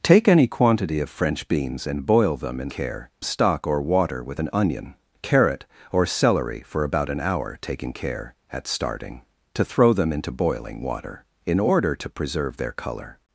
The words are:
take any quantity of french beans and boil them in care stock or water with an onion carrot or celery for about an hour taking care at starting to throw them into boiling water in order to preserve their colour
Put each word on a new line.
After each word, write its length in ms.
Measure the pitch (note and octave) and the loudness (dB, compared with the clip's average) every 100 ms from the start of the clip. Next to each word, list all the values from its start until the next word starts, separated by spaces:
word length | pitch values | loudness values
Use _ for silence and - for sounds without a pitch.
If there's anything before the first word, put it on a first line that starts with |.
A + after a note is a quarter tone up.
take 240 | - F#3+ A3 | 8 6 8
any 200 | F3 B2 | 6 4
quantity 520 | - A#2+ A2 F2+ D#2 | 4 4 4 0 -2
of 120 | C#2+ | -4
french 360 | - D#2+ D2+ - | -2 -2 -2 -2
beans 380 | D#2+ C2+ C2 | -2 -2 -6
and 200 | D2 C#2+ | -6 -4
boil 300 | C#2 A2+ G2 | 2 2 2
them 240 | C#2 C2 B1+ | -2 -6 -6
in 120 | C#2 | -8
care 400 | - C2 G#1+ A#1 _ | -6 -6 -8 -14 _
stock 440 | - - G#2+ D#2+ E2 | -10 0 0 0 0
or 140 | D2 | -2
water 420 | D2 F2+ E2 C2 | 2 0 0 -4
with 200 | B1 C#2+ | -8 -6
an 100 | D#2+ | -2
onion 440 | G#2 G2 A#1 A1 - _ _ | 0 0 0 -8 -18 _ _
carrot 440 | - C#3 F#2 C2+ - _ - | 0 4 4 0 -12 _ -2
or 140 | F#2 F2 | 0 0
celery 580 | - B2+ F2+ A#1 A1 - | 2 4 4 0 -6 -6
for 180 | D#2 | -4
about 260 | D2 D2+ C#2 | -2 -2 -2
an 100 | C#2+ | -2
hour 400 | E2 E2+ G#1 - | -2 -2 -4 -8
taking 320 | - C2+ C2+ | -8 -6 -6
care 400 | B1+ C#2+ A#1 - _ _ | -6 -6 -6 -10 _ _
at 140 | C2+ - | -10 -6
starting 560 | - B1+ G#1+ G1+ A#1+ _ _ _ | -4 -4 -6 -10 -14 _ _ _
to 100 | - | -2
throw 300 | G2+ - A#2+ | 0 6 6
them 180 | G2+ E2 | 6 2
into 200 | D2 D2 | 0 -4
boiling 500 | B1+ E2+ A#1+ A1 A1 | -2 0 0 -8 -8
water 420 | B1+ A1 G#1 G1+ _ _ - | -6 -6 -8 -14 _ _ 0
in 140 | F2+ | 2
order 340 | G#2 F#3 F#2 | 4 2 2
to 160 | C#2+ D2 | -2 -8
preserve 480 | - C#2+ D#2 C#2 B1 | -6 -4 -2 -4 -4
their 140 | A#1+ | -8
colour 480 | - - A1+ A1 - _ | -6 -8 -10 -12 -20 _